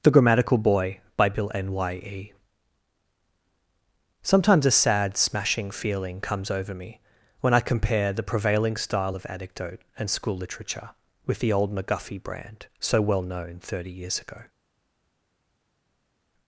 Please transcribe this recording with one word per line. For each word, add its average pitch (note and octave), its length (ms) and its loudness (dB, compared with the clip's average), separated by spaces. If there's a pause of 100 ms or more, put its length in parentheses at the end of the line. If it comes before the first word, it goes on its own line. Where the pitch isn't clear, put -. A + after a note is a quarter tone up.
THE D#3 60 10
GRAMMATICAL B2 480 6
BOY G2+ 400 2 (180)
BY G#2 140 4
BILL G#2 240 -2
N F#2+ 200 -4
Y F#2 200 -2
E G2 400 -12 (1900)
Sometimes F#3 420 4
a C3+ 60 6
sad, G2+ 440 2
smashing - 540 -2
feeling F#2+ 520 -4
comes G2 280 -4
over G2 240 -4
me, F#2 280 -12 (400)
when B2+ 120 4
I A#2+ 60 6
compare G#2+ 520 0
the G#2 120 -4
prevailing G#2+ 540 0
style F#2+ 380 -4
of F#2 140 -10
anecdote F#2 540 -10 (160)
and G#2 120 -4
school - 280 -2
literature - 540 -8 (340)
with - 140 -2
the A2 120 0
old G2+ 240 0
McGuffey G2 480 -6
brand, F#2+ 440 -12 (120)
so A2 220 2
well G2 220 2
known F2 360 -8
thirty F#2 320 -8
years F2+ 280 -8
ago. - 240 -14 (2000)